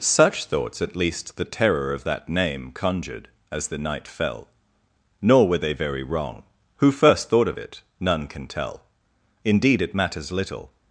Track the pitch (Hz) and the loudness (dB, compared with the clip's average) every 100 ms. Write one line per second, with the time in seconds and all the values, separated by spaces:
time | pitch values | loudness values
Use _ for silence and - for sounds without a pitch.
0 | - - 151 - - 76 58 - 85 90 | 0 4 4 2 -4 -4 -4 -6 -6 -2
1 | 87 - - - - - 113 78 69 69 | -2 -2 -14 -10 -10 0 0 2 -2 -4
2 | 80 69 - 85 87 67 65 - 92 92 | -4 -6 -4 -2 -2 -4 -12 -4 -2 -2
3 | 78 57 - _ _ 78 - 76 76 71 | -6 -12 -16 _ _ -8 -8 -6 -6 -8
4 | - - 76 57 - _ _ _ _ _ | -12 -4 -4 -4 -16 _ _ _ _ _
5 | _ _ 101 131 98 87 76 73 76 67 | _ _ 6 6 6 2 0 -2 -4 -4
6 | 65 80 69 53 - _ _ _ 139 139 | -4 -4 -4 -10 -20 _ _ _ 2 6
7 | 151 - - 117 101 69 - - _ _ | 4 4 2 2 2 -2 -12 -18 _ _
8 | 92 80 71 73 65 - 64 - _ _ | 0 0 -4 -12 -10 -8 -8 -10 _ _
9 | _ _ _ _ 110 104 131 117 85 98 | _ _ _ _ 2 4 4 2 0 -2
10 | 90 - 73 90 95 57 - _ _ | -2 -4 -6 -6 -6 -10 -14 _ _